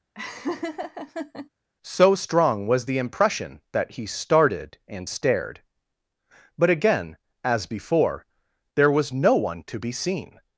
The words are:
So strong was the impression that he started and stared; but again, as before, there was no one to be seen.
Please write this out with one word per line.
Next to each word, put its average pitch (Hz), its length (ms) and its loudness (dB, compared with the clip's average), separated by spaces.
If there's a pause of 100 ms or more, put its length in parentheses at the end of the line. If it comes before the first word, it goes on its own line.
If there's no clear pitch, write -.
(1800)
So 190 320 4
strong 147 540 0
was 120 200 0
the 131 120 -4
impression 123 640 -2 (120)
that 101 180 -2
he 113 160 -10
started 107 720 0 (100)
and 92 220 -10
stared; 90 560 -2 (920)
but 170 140 4
again, 147 480 0 (260)
as 120 220 0
before, 104 600 0 (500)
there 147 160 6
was 143 200 0
no 151 220 4
one 87 300 -2
to 113 160 -10
be 117 100 -6
seen. 147 500 -8 (180)